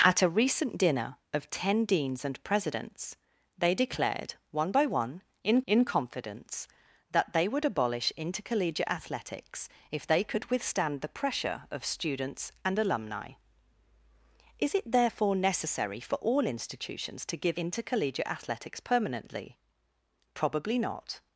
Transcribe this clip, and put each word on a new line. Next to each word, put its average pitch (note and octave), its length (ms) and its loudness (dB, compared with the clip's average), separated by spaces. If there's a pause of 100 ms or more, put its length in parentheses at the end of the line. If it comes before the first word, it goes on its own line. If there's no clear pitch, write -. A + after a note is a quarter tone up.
At F#3 200 6
a F3+ 60 6
recent A3+ 500 2
dinner C3+ 380 2 (140)
of - 200 -4
ten G#3 340 0
deans C#3+ 400 0
and C#3 180 -4
presidents, - 720 -2 (380)
they F3 200 2
declared, F3 580 0 (160)
one D#3 220 0
by C#4+ 160 4
one, C#3+ 340 0 (220)
in A#3 220 4
in A3+ 180 6
confidence, B2 800 -4 (460)
that - 220 2
they E3 120 4
would C4+ 200 0
abolish B2 500 2
intercollegiate F3 720 -2
athletics - 800 -6 (240)
if D3+ 140 -4
they G#3 180 4
could - 220 -2
withstand D#3+ 560 0
the D3+ 100 -6
pressure C3+ 580 -2
of C3+ 140 -6
students - 680 -4 (120)
and F#3+ 140 2
alumni. A2 540 -2 (1300)
Is D4 160 0
it F#4+ 160 -2
therefore A3 460 4
necessary D3+ 640 0
for - 200 0
all B3 260 2
institutions - 800 -6
to - 180 -6
give E3+ 160 0
intercollegiate F3 680 -2
athletics - 540 -6
permanently? C3+ 760 -2 (760)
Probably D#3+ 460 0
not. - 400 -4 (160)